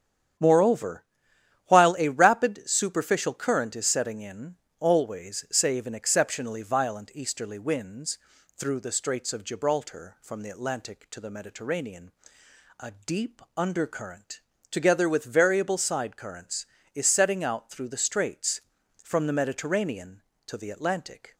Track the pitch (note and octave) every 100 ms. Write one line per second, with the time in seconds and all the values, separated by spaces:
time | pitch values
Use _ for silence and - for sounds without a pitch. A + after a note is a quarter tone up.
0 | _ _ _ _ D#3+ D#3+ G#3 F#3 G#2 E2+
1 | _ _ _ _ _ _ _ F3+ F3 F3+
2 | D3+ C3 F#3 A3+ A#3+ G3+ - - G3+ F3+
3 | D3+ F#3+ D#3+ B2+ - F#3+ A2+ A2+ G#2 C#3
4 | A#2+ G#2+ G#2 F#2+ D3 F3+ _ _ E3 E3+
5 | A#2 F#2+ F2+ - - - D#3 B2+ A#2 A2+
6 | - F3 D3+ - A#2+ A2 G#2 C3 B2+ G#2
7 | G#2 D3+ C3 - G#2+ G#2 A#2+ D3 F#2+ A2
8 | D#3 - _ _ _ - C#3 C3+ A#2+ -
9 | - B2 - A2+ G2 A#2+ C#3+ D3+ - E2
10 | F2+ _ - G#2+ G#2 F#2+ C3 B2+ - G2+
11 | _ - G#2 G#2 G2+ - A2+ E3+ B2 F2+
12 | F2 _ - _ - - _ - A#2 G2+
13 | - F3+ A#3 _ - - F#3 F3+ D#3 -
14 | G2 F2+ _ - _ _ _ E3 E3 F3
15 | E3+ D#3 B2 C3+ F3+ F#3+ F#3+ F#3+ - D#3
16 | A#2 - G#2+ F2 - - - _ _ C#3+
17 | C3 - F#3+ F#3+ C#3+ A2+ _ - B2+ B2+
18 | - G#3 D3 - - - _ _ _ _
19 | - E3 D3+ D3 C3+ C3 D3+ G3 F#3+ G2+
20 | F2+ G2 _ _ - G#2+ G#2 G2 E3 F#3
21 | - - -